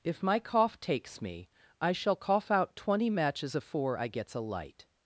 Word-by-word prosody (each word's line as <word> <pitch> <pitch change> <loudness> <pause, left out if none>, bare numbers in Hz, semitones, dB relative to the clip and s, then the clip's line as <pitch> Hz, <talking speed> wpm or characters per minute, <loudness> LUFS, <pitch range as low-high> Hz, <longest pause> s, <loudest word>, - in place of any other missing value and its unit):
If 170 +2 -4
my 195 +3 +4
cough 225 0 +3
takes 125 - -3
me, 90 -3 -9 0.3
I 170 +2 +3
shall 185 +2 +2
cough 200 +4 +1
out 195 -3 +3
twenty 210 +3 +1
matches 150 - 0
afore 135 -4 -2
I 120 +2 -2
gets 110 -2 -7
a 120 - -4
light." 95 -10 -8
160 Hz, 190 wpm, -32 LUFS, -, 0.3 s, my